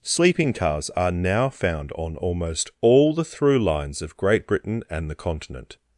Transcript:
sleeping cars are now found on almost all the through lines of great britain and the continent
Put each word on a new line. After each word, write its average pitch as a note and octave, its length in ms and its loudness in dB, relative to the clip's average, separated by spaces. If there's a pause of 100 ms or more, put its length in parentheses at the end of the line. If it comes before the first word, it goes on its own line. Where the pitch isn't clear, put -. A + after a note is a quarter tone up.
sleeping E3+ 500 2
cars D2+ 420 -2
are F2+ 160 0
now F#2 380 0
found D#2+ 440 -4
on E2 240 -8
almost F2 540 -4 (100)
all C#3 320 6
the E3 120 -2
through C#3+ 340 0
lines D2+ 420 -2
of D#2 160 -12
great G2 320 0
britain G#2+ 420 -4
and D#2+ 220 -6
the D2+ 40 -8
continent - 640 -8 (180)